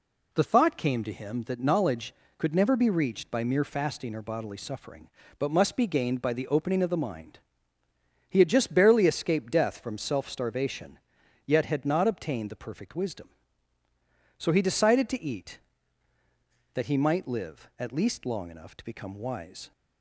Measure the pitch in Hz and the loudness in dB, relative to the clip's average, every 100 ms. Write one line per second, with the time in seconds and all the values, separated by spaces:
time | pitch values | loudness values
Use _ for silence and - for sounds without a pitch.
0 | _ _ _ - 147 226 320 - 151 123 | _ _ _ -2 4 6 6 2 -2 0
1 | 107 95 104 120 113 120 131 190 180 120 | -4 -8 -8 -6 -6 -2 2 2 2 0
2 | - _ _ _ 160 165 208 247 240 170 | -6 _ _ _ -2 2 2 4 2 2
3 | 139 107 - 117 117 139 143 143 147 - | -2 -4 -6 -4 0 -2 -2 -4 -6 -6
4 | 123 110 110 113 110 101 - 135 - 78 | -10 -8 -8 -8 -8 -12 -10 -12 -12 -20
5 | - _ - _ 143 160 196 - 226 139 | -20 _ -20 _ 0 2 2 2 0 0
6 | 123 127 127 120 131 151 180 185 180 170 | 0 0 -2 -4 0 0 2 0 0 -2
7 | 123 80 80 - _ _ _ _ _ _ | -4 -8 -14 -20 _ _ _ _ _ _
8 | _ _ _ 190 170 240 - 165 208 233 | _ _ _ 4 6 4 4 6 8 8
9 | 180 - - 156 107 160 117 - 117 107 | 4 2 -2 -2 0 0 0 -4 -8 -8
10 | - 143 - - 120 120 135 - 73 - | -4 -4 -4 -6 -6 -4 -4 -6 -14 -20
11 | _ _ _ _ - 151 151 147 143 156 | _ _ _ _ 2 2 2 -2 0 2
12 | 208 190 - 123 107 104 - 101 98 165 | 2 -2 -6 -4 -6 -8 -12 -12 -10 -6
13 | 190 - - _ _ _ _ _ _ _ | -6 -8 -20 _ _ _ _ _ _ _
14 | _ _ _ _ - 165 185 - 214 247 | _ _ _ _ 2 2 2 2 4 4
15 | 254 254 151 104 - - _ _ _ _ | 2 -4 -6 -8 -12 -20 _ _ _ _
16 | _ _ _ _ _ _ _ - 120 139 | _ _ _ _ _ _ _ -8 -2 0
17 | 151 175 151 120 85 78 - _ 123 135 | 2 0 -4 -6 -6 -14 -20 _ -8 -2
18 | 233 - 127 110 85 80 80 - - - | -2 -2 -6 -6 -8 -14 -18 -14 -14 -10
19 | 98 101 120 113 82 - - _ _ _ | -12 -10 -8 -8 -10 -18 -20 _ _ _